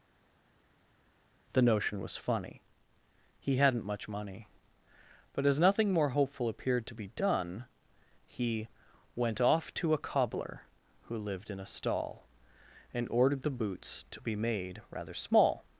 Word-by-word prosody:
The 130 - +5
notion 105 -3 +3
was - - -3
funny: - - -3 0.8
He 135 -1 0
hadn't 130 -4 +5
much 105 +1 -5
money, 105 0 -8 0.8
But 140 0 +1
as 140 0 +5
nothing 195 +4 +5
more 155 -5 +4
hopeful 140 -2 +1
appeared 125 +1 -1
to - - -8
be 105 -3 -8
done, 115 - 0 0.6
he 115 -2 -2 0.5
Went 120 0 0
off 160 +6 +4
to 155 -2 +2
a - - -8
cobbler, 130 -5 -1 0.4
who 115 - -6
lived 105 -2 -5
in 95 -2 -6
a 95 - -10
stall, - - -2 0.7
And 120 -1 -2
ordered 130 +3 +3
the 140 -4 -1
boots 105 -6 -4
to - - -8
be 110 -2 -3
made 105 -5 -2
rather - - -8
small. - - +4
120 Hz, 140 wpm, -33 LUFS, 105-140 Hz, 0.8 s, The